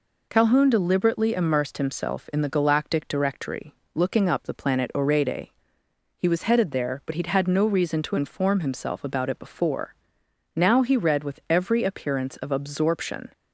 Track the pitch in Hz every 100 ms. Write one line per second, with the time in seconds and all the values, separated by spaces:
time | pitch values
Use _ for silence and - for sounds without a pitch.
0 | _ _ _ 226 226 262 277 226 175 190
1 | 220 - 220 185 165 151 143 - 139 -
2 | - 139 - 151 143 147 147 147 - 160
3 | - 143 139 - - - - _ _ 156
4 | 180 220 185 139 - 120 143 131 127 143
5 | 139 151 135 - - _ _ _ _ _
6 | _ _ 175 170 - 240 185 131 123 135
7 | - 156 170 196 185 185 214 196 170 160
8 | - 147 143 - 190 202 151 127 127 -
9 | 135 135 131 123 - - 165 127 - _
10 | _ _ _ _ _ - 180 247 247 262
11 | 170 147 143 - _ 170 180 233 196 -
12 | - 135 131 - 147 139 143 147 156 165
13 | - - - _ _